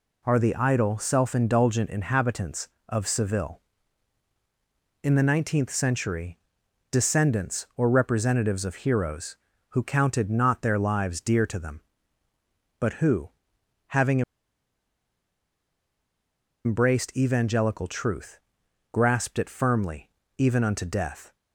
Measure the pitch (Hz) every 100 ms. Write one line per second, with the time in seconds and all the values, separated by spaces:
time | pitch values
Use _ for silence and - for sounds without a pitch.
0 | _ _ - 120 113 - 131 131 107 107
1 | - 135 127 127 113 117 120 113 110 104
2 | 95 131 123 - 85 - - _ - 110
3 | 95 - 101 107 78 - _ _ _ _
4 | _ _ _ _ _ _ _ _ _ _
5 | 143 139 139 151 151 156 127 - 131 123
6 | 107 85 87 - _ _ _ _ _ 127
7 | - 156 151 107 87 - - - 120 131
8 | 123 113 120 123 107 95 95 - 139 117
9 | 82 76 - - _ _ _ 127 - 143
10 | 139 123 98 113 127 120 117 104 104 104
11 | 95 85 - 113 110 95 80 76 _ _
12 | _ _ _ _ _ _ _ _ 113 -
13 | 160 101 71 _ _ _ _ _ _ 139
14 | 131 135 123 _ _ _ _ _ _ _
15 | _ _ _ _ _ _ _ _ _ _
16 | _ _ _ _ _ _ 117 107 127 127
17 | - 127 131 123 117 113 110 - 90 -
18 | 120 78 - - _ _ _ _ _ 110
19 | 120 120 - - 98 - 127 120 95 76
20 | _ _ _ - 131 120 110 101 87 101
21 | 78 - - _ _